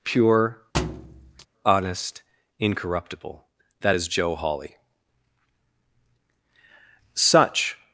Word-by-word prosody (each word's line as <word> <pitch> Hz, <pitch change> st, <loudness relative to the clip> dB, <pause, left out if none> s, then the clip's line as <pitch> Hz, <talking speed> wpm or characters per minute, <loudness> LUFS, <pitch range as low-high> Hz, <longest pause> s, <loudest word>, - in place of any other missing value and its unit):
Pure, 115 Hz, -1 st, +3 dB, 1.0 s
honest, 95 Hz, -1 st, 0 dB, 0.4 s
incorruptible, 90 Hz, -4 st, -5 dB, 0.3 s
that 100 Hz, -2 st, +3 dB
is 85 Hz, -1 st, -2 dB
Joe 85 Hz, -1 st, -1 dB
Hawley. 80 Hz, -2 st, -6 dB, 2.4 s
Such -, -, +4 dB
95 Hz, 60 wpm, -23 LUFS, 85-110 Hz, 2.4 s, Such